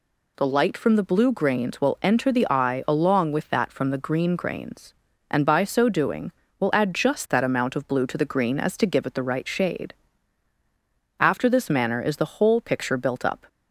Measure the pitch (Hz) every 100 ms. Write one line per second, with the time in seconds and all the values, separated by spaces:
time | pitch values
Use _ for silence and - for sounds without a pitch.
0 | _ _ _ - 139 139 175 - 233 214
1 | 190 185 254 240 147 127 123 - 139 -
2 | 185 226 269 240 - 135 127 127 - 151
3 | 175 196 160 151 - 127 117 - 135 135
4 | - 160 175 175 - - 60 - - _
5 | _ _ _ 143 147 156 202 - 240 180
6 | 135 78 - _ _ _ 196 202 208 170
7 | 254 285 - 127 131 127 123 147 - 135
8 | 127 - 147 139 120 139 185 - 208 139
9 | 127 - 127 131 - - 185 - - -
10 | _ _ _ _ _ _ _ _ _ _
11 | _ _ 151 190 247 254 - 143 117 120
12 | 131 147 151 - 214 233 - 131 - 131
13 | 127 123 - - - _ _